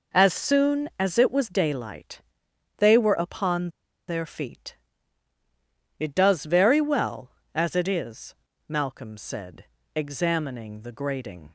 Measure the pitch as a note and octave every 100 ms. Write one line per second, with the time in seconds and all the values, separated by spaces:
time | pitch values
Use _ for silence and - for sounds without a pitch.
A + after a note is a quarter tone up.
0 | _ F3+ F#3+ - - C#4 C#4+ C#4+ D4 -
1 | F#3+ A#3 B3+ C4+ A#3+ - D#3+ C#3 A2+ E2
2 | - - _ _ _ _ _ _ G#3 A3+
3 | G#3+ F#3 E3+ - F#3 F3 F3+ _ _ _
4 | - E3 D#3+ - C#3 - - _ _ _
5 | _ _ _ _ _ _ _ _ _ _
6 | D#3 D#3+ G3 F#3 D3+ F3 G3+ D4+ D4 C#4
7 | A2+ A2+ B2 _ _ D#3 E3 F3+ F3 F#3+
8 | A#2 A2+ - _ _ _ _ D3+ C#3 -
9 | A2+ G#2+ - A#2 F#2 - - _ _ D#3
10 | D3 C#3 E3+ E3 D3 B2 A2 G#2+ A#2 A2+
11 | C#3 C3+ A2+ F2 D#2